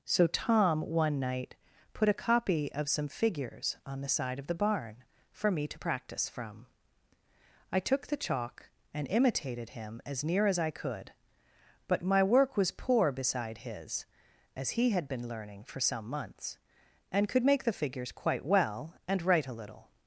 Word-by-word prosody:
So 175 - +5
Tom 190 -7 +3
one 155 -3 +1
night 130 -1 -3 0.4
put 215 -1 +3
a - - +6
copy 195 -10 +1
of 150 0 -2
some 150 0 +1
figures 150 - -2
on 135 0 -7
the 140 - -6
side 130 0 +1
of 140 - -10
the 175 - -1
barn 165 - -1 0.3
for 210 0 0
me 150 -5 -1
to - - -11
practice - - -2
from. 110 0 -10 1.0
I 190 - +3
took 270 +9 0
the 295 - -1
chalk 120 - -4 0.2
and 150 -1 -3
imitated 150 - +1
him 110 0 -9
as 140 0 -3
near 185 +7 +2
as 195 -3 +3
I 160 -2 +1
could, 125 -10 -7 0.8
but - - +1
my 195 +1 +5
work 260 +6 +5
was 195 -2 +3
poor 240 - +3
beside 125 -4 -2
his, - - -6 0.5
as 135 0 -2
he 240 0 +3
had 175 -8 0
been 120 -3 -5
learning 105 -3 -9
for 135 - -10
some 115 -3 +1
months, 145 +1 -6 0.5
and 200 +2 +3
could 255 +2 +2
make 280 0 +5
the 230 - +2
figures 130 - -4
quite - - -2
well 175 -3 +2
and 195 -2 +1
write 170 -6 +4
a 125 - -6
little. 110 -2 -13
150 Hz, 175 wpm, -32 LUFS, 125-200 Hz, 1.0 s, a